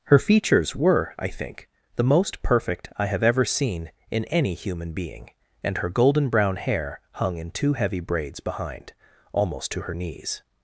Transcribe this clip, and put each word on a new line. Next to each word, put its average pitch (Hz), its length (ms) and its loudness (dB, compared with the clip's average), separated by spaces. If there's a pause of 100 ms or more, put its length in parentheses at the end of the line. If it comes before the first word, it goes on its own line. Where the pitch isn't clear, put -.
Her 143 120 8
features 135 580 4
were, 123 440 2
I - 80 -6
think, - 420 -10 (260)
the 120 80 0
most 143 380 2
perfect - 560 0
I 101 80 0
have 98 160 -2
ever 120 240 4
seen 87 460 -4 (180)
in 110 160 -2
any 127 300 0
human 85 380 -6
being, 67 360 -8 (340)
and 98 140 -2
her 92 120 -4
golden 139 400 4
brown 104 260 2
hair 80 460 -6 (120)
hung 92 240 -4
in 82 140 -8
two 143 220 0
heavy 101 260 -2
braids 82 400 -4
behind, - 540 -8 (380)
almost 87 420 -2
to 87 80 -4
her - 120 -8
knees. 85 500 -8 (220)